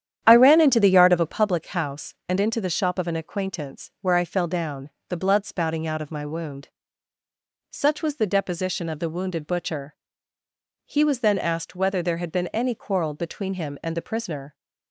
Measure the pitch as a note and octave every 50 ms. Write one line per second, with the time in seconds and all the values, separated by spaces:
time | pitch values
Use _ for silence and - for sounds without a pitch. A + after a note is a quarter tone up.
0 | _ _ _ _ _ A3 A#3 A#3+ B3 C4+ D#4 E4 D#4+ C#4 - A3+ G3 F#3+ F3+ F#3
1 | F3+ F3+ F3+ D#3+ E3+ - - - G#3+ G3 F#3 E3 - - - F#3+ D#3 C#3+ C#3 D3+
2 | - - _ _ _ - F#3 F#3 G3+ A3 A3 A3+ F#3+ F3+ - - G3 F3+ F3+ -
3 | E3+ F3 E3 D#3+ D#3+ - - G3+ G3 F#3+ - - D3 C#3 - - - - _ _
4 | - F#3 F3+ F3 F3 - - F#3+ F3 E3 F3 F3 E3 D#3 C#3+ C3+ C#3 D3+ _ _
5 | _ _ - E3 F#3+ F#3+ G3 G#3 G3+ - - - E3 D#3+ D#3+ D#3+ D#3+ D#3+ D#3 D#3
6 | D#3 C#3+ D#3+ D3 D3 D3 D3+ E3+ E3 D3+ C#3 C#3 C#3+ _ _ _ _ _ _ _
7 | _ _ _ _ _ _ _ _ _ _ _ _ _ _ - - - C#4+ D4 -
8 | - D4+ D4 _ A3 F#3 G3 G3 - - F3 E3 F#3 F#3 - - E3+ E3 D#3 D3+
9 | E3+ D#3+ D#3+ F3 F#3+ F#3 E3 D#3+ D3 - F3+ F3 - - E3+ C#3+ C#3 C#3+ _ _
10 | _ _ _ _ _ _ _ _ _ _ _ _ _ _ _ _ _ _ - C#4+
11 | D4+ D4+ C4+ - - G#3+ G3+ - - E3+ E3 E3+ - - - F3+ F#3+ F#3+ F#3+ F#3
12 | E3+ F3 E3 E3+ F3 E3 - F3+ F3 F3 - A3+ B3+ B3+ A3 _ - - G3+ F#3
13 | E3 D3+ D3 - F3 E3 - - G3 F#3+ F#3+ F3+ E3 C#3+ C#3+ - - E3 E3 E3+
14 | - - A3 A#3 - - D#3 C#3 C3+ D3 _ _ _ _ _ _ _ _